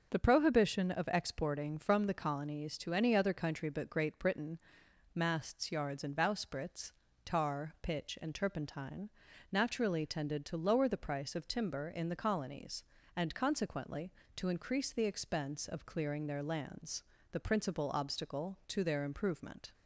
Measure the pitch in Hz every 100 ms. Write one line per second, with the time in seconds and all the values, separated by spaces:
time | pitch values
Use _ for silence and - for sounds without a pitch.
0 | _ - - 277 302 240 202 - 180 -
1 | - 175 - - 156 147 147 156 - 208
2 | 202 190 160 143 147 147 151 - - 175
3 | 240 214 196 180 165 156 156 147 - 160
4 | 156 - - - 151 165 - - - _
5 | - 170 170 160 - - - 160 143 139
6 | 147 143 175 208 - 135 160 - - _
7 | _ _ - 170 151 143 156 - - 151
8 | - - 160 151 196 170 147 - 139 156
9 | 208 - - - - 196 240 - 220 165
10 | 151 165 147 151 143 170 175 240 262 196
11 | - 143 143 170 - 247 208 139 151 -
12 | 165 175 220 185 135 143 - - - -
13 | - - 165 - 269 302 202 - - 143
14 | 180 - - - 180 175 - 262 262 -
15 | 214 - - 165 139 147 - 160 - 170
16 | 147 147 151 143 143 160 135 - 160 -
17 | - - - 165 - 220 208 165 143 143
18 | 139 - 156 139 175 196 - - 170 147
19 | 143 143 202 165 - - - -